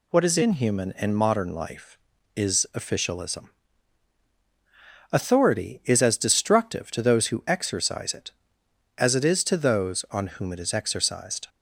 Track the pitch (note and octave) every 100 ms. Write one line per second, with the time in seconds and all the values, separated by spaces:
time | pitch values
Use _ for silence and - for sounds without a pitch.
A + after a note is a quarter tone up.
0 | _ F3 E3+ E3 A#3 D#3+ A#2 G2 F#2+ -
1 | G#2 G#2 A2 G#2+ F2+ E2 D#2+ - - -
2 | _ _ _ - G2+ F#2+ - F#2+ - G2+
3 | - F2+ F2 - - _ _ _ _ _
4 | _ _ _ _ _ _ _ _ - -
5 | _ C#3+ - B3+ A#3+ G#2 F#2 - - B2
6 | B2 - A2+ - - A3 A3+ - - -
7 | A#2 A#2 - A#2 - F#3 - F#2 - -
8 | - - - _ _ _ _ _ _ -
9 | B2+ C3 D3+ F#3 - F3+ C#3+ G#2+ F#2 F2+
10 | - G2+ F#2+ - F#2 F2+ F2 G#2+ - F#2+
11 | - F2+ F#2+ - - _